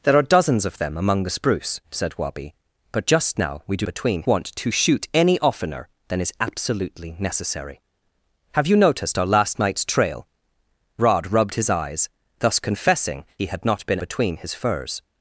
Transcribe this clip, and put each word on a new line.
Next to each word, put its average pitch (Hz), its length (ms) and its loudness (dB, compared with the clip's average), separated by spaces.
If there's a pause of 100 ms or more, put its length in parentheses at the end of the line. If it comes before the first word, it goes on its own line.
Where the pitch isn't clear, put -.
"There 143 140 6
are 147 180 4
dozens 127 300 4
of 92 140 -6
them 76 180 -4
among 98 260 2
the 90 60 -2
spruce," - 500 -2 (120)
said - 260 -4
Wabi, 71 380 -8 (360)
"but 107 140 -2
just - 320 2
now 73 300 -4
we 95 100 -2
do 104 80 -2
between 95 440 -2
want 101 300 0
to - 140 -4
shoot - 420 0
any 170 280 4
oftener 78 500 -2 (180)
than 92 140 -2
is 107 180 -4
absolutely 95 800 -6
necessary. 80 640 -6 (720)
Have 143 140 0
you 202 100 6
noticed 190 420 4
our 92 80 2
last 104 320 2
night's 101 260 0
trail?" 80 420 0 (720)
Rod 95 320 2
rubbed 107 260 2
his 110 120 -2
eyes, 78 400 -2 (300)
thus - 200 0
confessing 101 760 -2
he 98 100 -2
had 90 180 -8
not 110 220 0
been 92 140 0
between 90 420 -2
his - 160 -10
furs. 76 480 -4 (180)